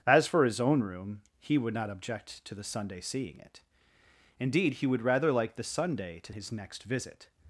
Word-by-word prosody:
As 155 - +9
for 170 -5 +6
his 120 -1 0
own 135 +3 +5
room, 100 0 -8 0.2
he 150 - +2
would 115 -5 -1
not 110 -2 -3
object 100 -2 -9
to 110 - -11
the 105 - -11
Sunday 100 -3 -6
seeing 130 +7 -5
it. - - -21 0.8
Indeed 135 +4 +3
he 140 - 0
would 130 -2 +2
rather 130 +6 +4
like 115 -4 +1
the 115 - -7
Sunday 115 - -3
to 105 - -14
his 105 -1 -10
next 100 -4 -9
visit. 125 +4 -5
115 Hz, 200 wpm, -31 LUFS, 100-130 Hz, 0.8 s, As